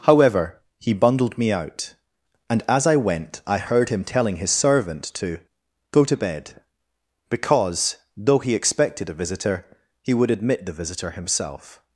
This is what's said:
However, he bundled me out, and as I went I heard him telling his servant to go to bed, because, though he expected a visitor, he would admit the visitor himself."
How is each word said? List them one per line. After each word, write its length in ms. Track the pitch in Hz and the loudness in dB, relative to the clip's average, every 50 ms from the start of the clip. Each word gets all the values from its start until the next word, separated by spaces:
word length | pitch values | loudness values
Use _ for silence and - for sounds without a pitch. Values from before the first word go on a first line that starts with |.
| - | 8
However, 600 | - 151 151 143 127 101 95 82 82 - _ _ _ _ _ | 8 8 8 6 6 4 2 -2 -2 -8 _ _ _ _ _
he 140 | - 120 107 | -2 -2 2
bundled 440 | 92 113 120 127 127 127 117 - | 4 4 4 4 2 0 -2 0
me 140 | - 117 110 | -2 -2 0
out, 440 | 104 90 78 - - - - - _ _ _ _ _ _ _ _ _ _ _ _ | 0 -2 -4 -8 -10 -12 -14 -14 _ _ _ _ _ _ _ _ _ _ _ _
and 140 | 117 110 - | -2 -2 2
as 200 | - 123 139 - | 2 0 2 4
I 80 | 165 156 | 2 2
went 460 | 147 113 98 87 82 80 - - - _ | 2 2 0 -2 -2 -6 -10 -16 -14 _
I 140 | - 101 101 | -2 -2 -2
heard 300 | - - 120 123 123 120 | -2 0 2 2 2 2
him 140 | 117 98 95 | -2 -4 -4
telling 340 | - - 127 120 107 92 | -2 0 0 0 0 -2
his 120 | 80 95 90 | -4 -4 -2
servant 540 | - - - 143 139 139 104 87 80 73 - - _ | -2 0 2 2 2 2 0 -2 -8 -10 -10 -12 _
to 240 | - 104 87 82 - _ _ _ _ _ _ _ _ _ _ | -6 -6 -6 -6 -8 _ _ _ _ _ _ _ _ _ _
go 140 | - 147 143 | 4 4 4
to 120 | - 147 | 4 0
bed, 440 | 131 110 92 80 73 - - - - _ _ _ _ _ _ _ _ _ _ _ _ _ _ | -2 -2 -6 -6 -8 -12 -16 -20 -20 _ _ _ _ _ _ _ _ _ _ _ _ _ _
because, 680 | 120 - - - 151 127 101 90 87 - - - - _ _ _ _ | -6 -4 2 2 2 2 2 0 -2 -4 -4 -4 -6 _ _ _ _
though 220 | - 104 131 143 131 | -2 2 2 2 4
he 160 | 131 131 113 | 2 0 -2
expected 560 | 101 - - - - 151 - - - 98 87 | 0 0 -2 0 0 -2 -2 -2 -8 -10 -10
a 80 | 82 78 | -6 -6
visitor, 460 | 90 82 95 - - 107 95 87 - _ _ _ _ _ _ _ | -6 -6 -6 -4 -2 -4 -4 -4 -8 _ _ _ _ _ _ _
he 140 | _ - 123 | _ -2 0
would 160 | 117 123 113 | 2 2 0
admit 340 | 117 98 107 123 131 - 95 | 0 -2 -2 -4 -4 -4 -6
the 80 | 92 82 | -10 -8
visitor 380 | 80 87 80 - - - 87 | -8 -10 -10 -8 -8 -10 -10
himself." 720 | - - 87 87 - - 85 76 69 - - - - _ _ _ _ | -10 -10 -6 -4 -4 -4 -4 -6 -10 -14 -18 -20 -20 _ _ _ _